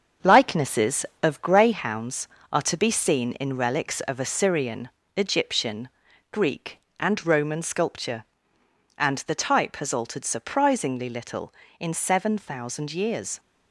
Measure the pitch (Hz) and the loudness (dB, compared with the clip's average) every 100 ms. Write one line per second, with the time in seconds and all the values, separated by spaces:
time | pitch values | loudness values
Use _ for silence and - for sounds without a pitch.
0 | _ _ 185 226 269 170 135 - 107 - | _ _ 8 8 8 0 0 2 2 0
1 | - _ 160 143 - 190 233 202 120 110 | -6 _ 0 0 4 6 6 2 -4 -6
2 | 117 - - _ _ 143 - 160 226 - | -6 -8 -10 _ _ -2 0 0 0 2
3 | - 143 120 - 139 131 120 143 - - | 2 2 0 -2 -4 0 0 0 -4 -6
4 | - 127 131 - 196 170 123 110 120 _ | -6 -4 -4 0 2 2 -2 -6 -12 _
5 | _ - 196 - - - 117 107 123 _ | _ -4 -2 0 0 -2 -4 -8 -12 _
6 | _ _ _ 214 165 - - - _ - | _ _ _ 0 0 0 -14 -20 _ -4
7 | 175 202 170 151 147 156 165 - 165 - | -2 0 2 2 2 -4 -4 -2 -2 -2
8 | - 113 - _ _ _ _ _ _ - | -8 -8 -12 _ _ _ _ _ _ -2
9 | 147 135 - 156 - 277 147 - 147 127 | 0 0 -4 -4 2 0 0 -6 -4 -4
10 | 117 143 - 113 - 269 285 254 139 127 | -4 -8 -6 -6 -4 2 2 2 -2 -4
11 | 123 120 - 104 85 - - _ 165 160 | -6 -8 -8 -8 -8 -16 -20 _ -6 -4
12 | - 185 214 214 - 135 120 - 147 160 | 0 2 2 -2 -4 -10 -8 -6 -6 -4
13 | 214 170 95 - _ _ _ | -4 -4 -6 -10 _ _ _